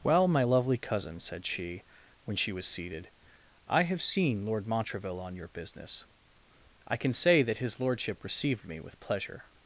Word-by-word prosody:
'Well, 175 +5 +5
my 145 -7 +4
lovely 125 +1 +3
cousin,' 95 -8 -5
said - - -1
she, 90 -1 -5 0.4
when 105 - -5
she 100 +3 +2
was 90 -1 -1
seated, 85 -1 +1 0.6
'I 160 - +5
have 180 0 -2
seen 135 - +3
Lord 110 -1 -3
Montreville 105 -5 -4
on 90 0 -10
your 85 -2 -11
business. - - -8 0.8
I - - -1
can 130 - -1
say 170 +3 +7
that 110 -2 -3
his 120 -2 -3
Lordship 130 -3 -2
received 105 +2 +1
me 80 -2 -10
with - - -16
pleasure. - - -5
110 Hz, 175 wpm, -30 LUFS, 90-130 Hz, 0.8 s, say